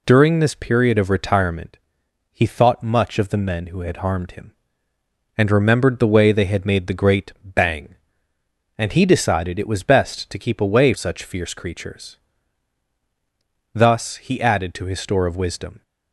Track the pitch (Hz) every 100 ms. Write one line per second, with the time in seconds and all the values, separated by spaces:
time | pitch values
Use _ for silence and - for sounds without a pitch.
0 | - 127 151 165 151 - - 120 123 107
1 | 98 98 - 101 90 82 80 _ _ _
2 | _ _ _ _ 117 - 120 120 113 117
3 | 107 - 98 104 95 85 87 95 87 -
4 | 95 95 87 - 104 _ _ _ _ _
5 | _ _ _ - 107 104 104 120 131 120
6 | 113 107 107 104 95 101 95 98 92 92
7 | 98 101 - _ 98 95 87 78 - -
8 | _ _ _ _ _ _ _ - 107 160
9 | 190 165 - 82 87 87 - 104 - 135
10 | 95 - - 101 - 110 101 113 139 98
11 | 90 - - 92 85 - 90 82 - -
12 | - - _ _ _ _ _ _ _ _
13 | _ _ _ _ _ _ _ 107 117 117
14 | - - - 127 120 101 92 - 90 95
15 | - 98 90 87 90 - 87 - _ _
16 | _